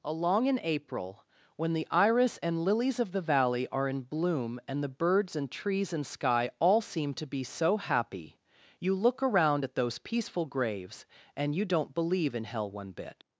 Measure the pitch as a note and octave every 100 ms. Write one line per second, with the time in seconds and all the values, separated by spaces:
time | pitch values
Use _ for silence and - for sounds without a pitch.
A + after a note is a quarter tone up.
0 | C#3+ D#3+ E3+ G3+ C4 C4 E3 D3+ _ A#2+
1 | F#2 G2 _ _ _ - E3 D#3+ - E3+
2 | G#3 A#3+ B3 - E3+ E3 F3 A3 C4 B3
3 | G#3 F#3 E3 C#3 B2+ B2 B2+ C3 C3+ C#3
4 | B2+ D3+ F3 D#3 A#2 A#2+ - C#3 C#3+ C3
5 | E3+ F#3+ G3 D#3 C#3 - G#3 F#3+ G3 D#3+
6 | C#3+ - C3+ A#2+ B2 _ E3+ A3 - E3+
7 | D3 C#3 D3+ C#3 B2+ - E3 G#3 - C3+
8 | A#2 F#2+ D#2+ _ _ _ - _ F3+ F#3+
9 | A3+ B3 C4+ G3+ D#3 D3 C#3 - B2 -
10 | - A#3 G#3+ F3+ D#3+ C3+ A#2+ G2+ F2+ -
11 | - - - - D3 D3+ G3 E3+ - -
12 | E3 F#3 D3+ A2+ G#2+ A#2 G#2 G2+ G2 F#2
13 | E2+ - -